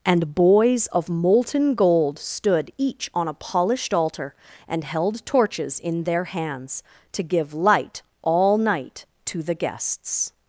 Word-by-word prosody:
And 170 -4 +2
boys 215 +8 +5
of 175 -1 -2
molten 235 - +2
gold 170 -8 +3
stood 175 -2 0
each 270 -2 -3
on 170 -2 -1
a 155 - -5
polished 185 - -1
altar, 160 -4 -2 0.3
and 165 -1 -4
held 185 +9 -3
torches 235 - +1
in 170 -1 -4
their 175 +1 -1
hands, 150 -8 -5 0.3
to 200 - -3
give 160 -4 -2
light 195 +5 +2 0.2
all 185 +5 +3
night 210 -11 -2 0.2
to 170 - -4
the 170 +2 -3
guests. 165 - -2
175 Hz, 145 wpm, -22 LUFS, 160-210 Hz, 0.3 s, boys